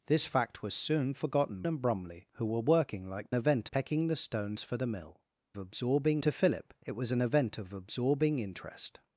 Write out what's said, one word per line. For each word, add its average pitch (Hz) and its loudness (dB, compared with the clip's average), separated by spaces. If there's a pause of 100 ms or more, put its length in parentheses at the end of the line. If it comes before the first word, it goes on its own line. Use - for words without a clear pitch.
This 151 4
fact - 0
was 104 -4
soon 143 0
forgotten 139 -2
and 160 -2
Bromley, 92 -2
who 113 -4
were 113 0
working 117 2
like 104 -6
event, 123 2
pecking 156 0
the 160 0
stones 107 -4
for 123 -4
the 127 -2
mill; 85 -8 (340)
absorbing 135 0
to 151 4
Philip 127 0 (120)
it - -6
was 113 -2
an 123 2
event 123 2
of 95 -8
absorbing 135 0
interest. - -8 (180)